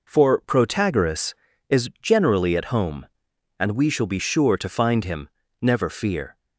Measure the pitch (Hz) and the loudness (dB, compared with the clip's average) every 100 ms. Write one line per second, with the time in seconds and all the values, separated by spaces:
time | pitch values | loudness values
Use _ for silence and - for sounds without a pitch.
0 | _ 151 135 127 - 131 117 - 202 127 | _ 4 4 4 0 0 2 0 0 0
1 | 82 76 - - _ _ _ 135 123 _ | 0 -4 -10 -14 _ _ _ -2 -2 _
2 | - 220 160 98 90 85 - 120 87 71 | 0 2 4 2 2 0 0 -2 -2 -6
3 | 64 _ _ _ _ _ 101 107 151 - | -14 _ _ _ _ _ -4 0 0 0
4 | 107 95 - 160 135 95 - - 117 117 | -4 -4 -2 0 2 0 -2 -2 0 0
5 | 92 80 71 _ _ _ 123 147 87 - | -2 -8 -10 _ _ _ -2 0 -2 -4
6 | 107 85 69 _ _ | -4 -4 -8 _ _